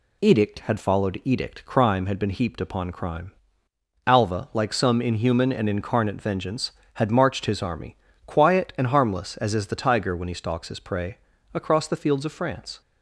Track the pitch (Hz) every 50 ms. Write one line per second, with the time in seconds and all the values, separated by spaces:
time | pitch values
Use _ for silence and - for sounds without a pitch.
0 | _ _ _ _ - 214 180 107 104 - - - - - 110 101 - - 95 98
1 | 98 95 90 - _ 135 127 - - - - - - - - 135 127 110 98 95
2 | 92 98 101 92 104 101 92 - 120 110 - - 120 - - 95 90 90 87 -
3 | 101 87 82 82 87 92 _ _ _ _ _ _ _ _ _ _ _ _ _ _
4 | _ 120 123 127 113 87 90 90 - - - 113 107 104 - - - 127 117 120
5 | 120 123 113 107 117 127 123 123 127 131 131 - 110 107 101 101 - - - 120
6 | 110 104 95 - - 107 98 95 90 92 104 127 - - _ _ _ _ _ -
7 | 117 101 113 127 131 131 - - - - 104 - - 87 82 76 - 76 - _
8 | _ _ _ _ _ - - 151 147 165 185 185 - - - - 131 120 139 143
9 | 131 110 95 87 101 - - - 123 107 107 110 98 - - - - 135 123 110
10 | 87 95 90 85 90 87 90 - - 90 82 85 - - - - _ - 98 90
11 | 87 90 - _ _ _ _ _ _ _ - 170 - - 160 156 - - - -
12 | - 151 143 139 139 156 - - 175 156 98 87 - - - - _ _ _ _